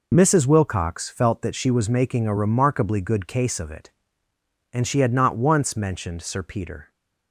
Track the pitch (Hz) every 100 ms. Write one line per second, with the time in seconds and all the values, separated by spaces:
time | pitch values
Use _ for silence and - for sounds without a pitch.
0 | _ 135 190 190 127 156 151 98 82 -
1 | - - 120 113 113 - 127 123 107 123
2 | 127 127 110 101 104 117 143 - 98 107
3 | 90 110 90 127 123 - 78 80 - _
4 | _ _ _ _ _ _ _ 120 120 139
5 | 127 127 127 87 131 156 127 110 98 92
6 | 90 85 - 98 90 104 87 80 - _
7 | _ _ _